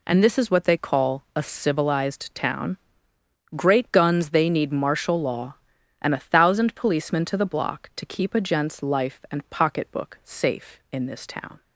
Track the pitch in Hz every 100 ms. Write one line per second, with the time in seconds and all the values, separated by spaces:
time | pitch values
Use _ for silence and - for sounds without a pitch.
0 | - 180 214 - 240 180 - 170 - 139
1 | 131 135 _ 151 - - 147 143 147 139
2 | 139 - - - 127 135 160 185 _ _
3 | _ _ _ _ _ 151 180 220 240 170
4 | 170 175 151 156 160 165 147 139 139 156
5 | - 170 139 120 123 - _ _ _ _
6 | 143 139 - 165 170 202 233 - 233 160
7 | - 165 165 196 202 151 - - - -
8 | - - 196 226 190 156 151 - 139 139
9 | 131 - - 147 - - 156 - - -
10 | - - - - 143 - - - _ 135
11 | 127 113 - - - - _